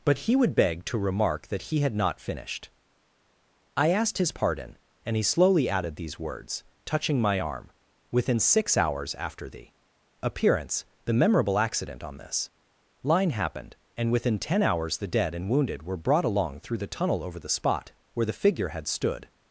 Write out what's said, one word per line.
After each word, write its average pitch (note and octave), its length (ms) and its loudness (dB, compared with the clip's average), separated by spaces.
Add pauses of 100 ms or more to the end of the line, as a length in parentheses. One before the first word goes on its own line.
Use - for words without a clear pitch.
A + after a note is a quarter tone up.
But C#3+ 160 2
he A#3 160 2
would A#3+ 200 4
beg F2+ 300 2
to - 120 -4
remark G2 500 0
that - 260 -4
he D3+ 80 2
had C#3 140 0
not G2 260 0
finished. - 500 -8 (1040)
I D3+ 140 2
asked G#3 300 0
his F3+ 140 0
pardon, C#2+ 480 -2 (260)
and A2+ 120 0
he A2 60 2
slowly F3 460 4
added F2 280 -2
these D#2+ 220 -8
words, C2 460 -8 (200)
touching D3 360 0
my G2+ 200 2
arm, C#2 320 -6 (380)
"Within A#2+ 280 2
six - 380 2
hours D2 380 0
after E2 340 -8
the - 220 -16 (520)
Appearance, A#2 600 0 (220)
the A#2 80 2
memorable B2 440 4
accident D#2 460 -2
on C#2+ 140 -10
this - 320 -6 (520)
Line E3+ 280 2
happened, D#2 460 -4 (200)
and A#2 160 2
within A#2 260 2
ten G3 220 0
hours E2+ 380 0
the G2+ 80 -4
dead F2+ 280 0
and F2+ 140 -4
wounded G#2 340 0
were F2+ 140 -4
brought C#3+ 300 2
along F2+ 340 0
through - 160 -6
the G2 100 -4
tunnel B2+ 360 -2
over E2+ 160 -6
the F2 100 -10
spot - 440 -2 (200)
where A#2 140 0
the G#2 80 -4
figure C3 340 0
had D#2+ 180 -6
stood." - 440 -4 (200)